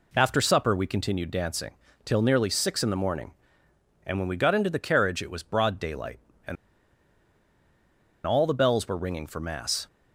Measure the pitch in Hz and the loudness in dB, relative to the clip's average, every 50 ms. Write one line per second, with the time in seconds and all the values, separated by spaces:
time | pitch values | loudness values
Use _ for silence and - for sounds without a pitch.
0 | _ _ - 123 131 131 - 143 - - 185 151 - 117 101 92 95 - - 101 | _ _ 2 2 2 4 2 0 2 4 2 2 4 2 2 2 0 -2 -2 -2
1 | - - 98 90 87 82 82 92 87 82 - - - 57 - _ _ _ _ _ | -2 -2 -2 -2 -4 -4 -2 -2 -2 -2 -4 -6 -10 -10 -14 _ _ _ _ _
2 | _ - 123 107 110 123 135 127 113 98 - - - 190 - - - 110 98 95 | _ 0 2 4 4 4 4 4 2 2 0 -2 -2 -2 -2 -2 -2 0 0 0
3 | 95 95 87 73 58 - - _ _ _ _ _ _ _ _ _ _ _ _ _ | 0 -2 -2 -4 -8 -12 -16 _ _ _ _ _ _ _ _ _ _ _ _ _
4 | _ - 92 98 95 92 92 90 139 151 190 214 208 190 160 143 - - 170 135 | _ -4 -4 -2 -2 -2 -2 2 2 2 2 2 0 0 -2 -4 -2 2 2 4
5 | 104 92 90 - 82 67 90 82 - _ - 110 110 110 95 92 - 80 76 67 | 4 2 0 -4 -8 -8 -8 -10 -8 _ 0 2 2 2 0 -2 -6 -6 -6 -6
6 | 53 - - - _ _ _ _ _ - 85 - _ _ _ _ _ _ _ _ | -8 -10 -10 -14 _ _ _ _ _ -12 -12 -12 _ _ _ _ _ _ _ _
7 | _ _ _ _ _ _ _ _ _ _ _ _ _ _ _ _ _ _ _ _ | _ _ _ _ _ _ _ _ _ _ _ _ _ _ _ _ _ _ _ _
8 | _ _ _ _ - 85 110 139 160 160 147 131 135 127 120 113 - - 98 87 | _ _ _ _ -2 2 2 2 2 2 2 4 4 4 4 2 0 -2 -4 -2
9 | 85 92 90 80 78 - - 82 80 85 80 67 - 110 - - - - _ _ | -2 -4 -4 -4 -6 -8 -8 -8 -6 -6 -6 -6 -4 -4 -4 -4 -6 -12 _ _
10 | _ _ | _ _